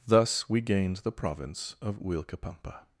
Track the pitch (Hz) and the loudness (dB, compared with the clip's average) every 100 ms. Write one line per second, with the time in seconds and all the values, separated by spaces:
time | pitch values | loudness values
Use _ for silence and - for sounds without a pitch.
0 | - 110 113 - - 113 113 98 92 92 | 8 6 6 0 0 0 4 2 2 0
1 | 117 - 87 76 67 - - - 107 104 | -4 -4 -4 -4 -8 -10 -12 -8 -6 -6
2 | 95 82 87 92 85 80 - - - _ | -2 -4 -4 -10 -10 -10 -12 -14 -20 _